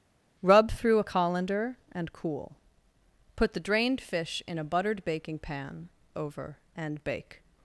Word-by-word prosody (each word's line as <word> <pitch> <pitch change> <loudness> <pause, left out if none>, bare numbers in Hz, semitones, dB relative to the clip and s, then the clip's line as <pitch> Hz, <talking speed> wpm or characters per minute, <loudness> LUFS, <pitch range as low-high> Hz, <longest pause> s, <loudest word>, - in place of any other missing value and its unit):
Rub 210 +4 +9
through 225 -2 +4
a 205 - +2
colander 195 +6 0
and 175 -2 -6
cool. 160 -5 -7 0.8
Put 225 -2 +2
the 185 - -3
drained 225 +8 +2
fish 165 -3 -3
in 170 -2 -6
a 155 - -4
buttered 185 +6 -1
baking 160 -1 -4
pan, 150 +3 -10 0.3
over, 150 -1 -8 0.2
and 150 -2 -7
bake. - - -7
175 Hz, 140 wpm, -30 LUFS, 160-210 Hz, 0.8 s, Rub